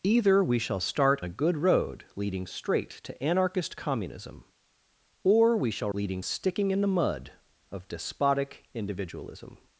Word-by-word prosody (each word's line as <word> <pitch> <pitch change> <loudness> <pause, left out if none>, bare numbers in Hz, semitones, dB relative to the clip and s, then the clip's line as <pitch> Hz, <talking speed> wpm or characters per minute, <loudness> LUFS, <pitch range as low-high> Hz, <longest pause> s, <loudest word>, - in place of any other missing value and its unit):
Either 200 -1 +5
we 120 -9 +2
shall 105 -4 -2
start 140 +8 +2
a 90 - -4
good 150 - 0
road 175 +5 +2
leading 95 -2 -3
straight - - -2
to - - -12
anarchist 180 +2 0
communism, - - -5 0.8
or 225 +4 +6
we 125 - 0
shall 105 0 -3
leading 95 -2 -3
sticking 190 - -1
in 195 +1 +1
the 200 - +2
mud 90 - -1 0.4
of 95 0 -10
despotic 140 - -2
individualism. 100 -5 -8
140 Hz, 140 wpm, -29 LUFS, -, 0.8 s, or